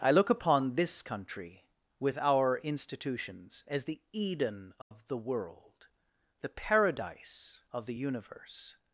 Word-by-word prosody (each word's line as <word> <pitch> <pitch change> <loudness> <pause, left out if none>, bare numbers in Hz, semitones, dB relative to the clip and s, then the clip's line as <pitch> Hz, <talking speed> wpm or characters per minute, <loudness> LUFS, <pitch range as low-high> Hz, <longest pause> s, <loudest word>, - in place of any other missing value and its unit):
I 130 - +4
look 195 - +6
upon 145 - +3
this 170 +4 +7
country, 95 -4 -10 0.3
with 135 -1 -1
our 135 -3 +3
institutions, 125 - -2
as 145 -2 0
the 155 +3 -8
Eden 145 - -4
of 110 0 -23
the 135 - -4
world, 120 +2 -8 0.5
the - - -7
Paradise 210 -8 +1
of 120 -1 -8
the 120 - -7
Universe. 125 -3 -6
135 Hz, 130 wpm, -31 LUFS, 110-155 Hz, 0.5 s, this